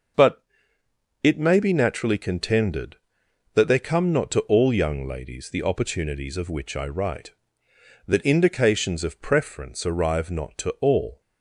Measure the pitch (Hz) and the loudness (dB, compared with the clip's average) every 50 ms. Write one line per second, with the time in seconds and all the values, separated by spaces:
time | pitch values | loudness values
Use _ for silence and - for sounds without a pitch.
0 | _ _ _ - 139 127 - _ _ _ _ _ _ _ _ _ _ _ _ _ | _ _ _ 6 6 6 6 _ _ _ _ _ _ _ _ _ _ _ _ _
1 | _ _ _ _ - 147 151 151 151 165 180 202 208 196 180 156 123 110 - - | _ _ _ _ 2 2 2 4 2 4 4 4 4 2 2 2 2 2 0 -2
2 | - 117 107 101 - 104 90 85 - - 113 110 110 101 76 69 58 58 - _ | -2 -2 -2 -2 -2 -4 -4 -4 -2 0 0 0 0 0 -4 -6 -8 -10 -16 _
3 | _ _ _ _ _ _ _ _ _ _ _ 107 110 - 127 131 - - 156 170 | _ _ _ _ _ _ _ _ _ _ _ 2 4 4 2 0 0 -2 -2 0
4 | 185 175 160 135 95 - - 113 - - 107 110 127 131 120 98 80 76 73 69 | 2 2 2 0 0 0 -2 -2 2 4 4 4 4 4 2 2 0 0 -2 -4
5 | 67 67 65 64 64 62 62 64 - - - 85 73 82 87 - - - - 92 | -6 -8 -8 -10 -10 -12 -14 -14 -12 -8 -8 -4 -2 -2 -2 -2 -4 -4 -4 -4
6 | 80 73 71 69 69 67 69 90 87 87 82 73 67 - - 76 71 71 71 90 | -4 -4 -6 -6 -8 -8 -8 -8 -6 -6 -6 -8 -8 -8 -8 -8 -8 -6 -6 -6
7 | 98 95 73 - - - _ _ _ _ _ _ _ _ _ _ _ - - _ | -6 -6 -6 -10 -14 -20 _ _ _ _ _ _ _ _ _ _ _ -20 -20 _
8 | _ - 90 101 - 139 143 165 180 175 - - 127 110 107 - - - 85 78 | _ -2 -2 0 2 2 2 4 2 2 2 4 2 2 2 2 -2 -4 -4 -4
9 | 82 78 - _ - - 139 151 147 - - - 69 - - - - 90 85 85 | -4 -6 -6 _ -2 0 0 0 0 -2 -14 -16 -16 -14 -12 -6 -6 -4 -2 0
10 | 82 80 80 82 80 87 90 80 73 - _ - - - - _ - 139 135 90 | 0 0 0 -2 -2 -4 -6 -6 -6 -8 _ -8 -6 -6 -6 _ 0 2 2 2
11 | 64 57 - _ _ _ _ _ | -2 -4 -12 _ _ _ _ _